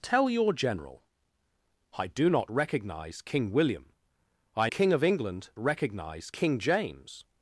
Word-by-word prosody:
Tell 260 +2 +3
your 230 -3 +3
General 90 - -4 0.9
I - - -3
do 155 +6 +3
not 155 -10 +1
recognize 100 - -3
King 125 -9 -2
William! - - +1 0.7
I 110 +1 +3
king 190 +11 +3
of 160 -2 +3
England 100 - 0
recognize 100 - -3
King 150 -8 0
James! 65 -8 -2
125 Hz, 130 wpm, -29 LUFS, -, 0.9 s, Tell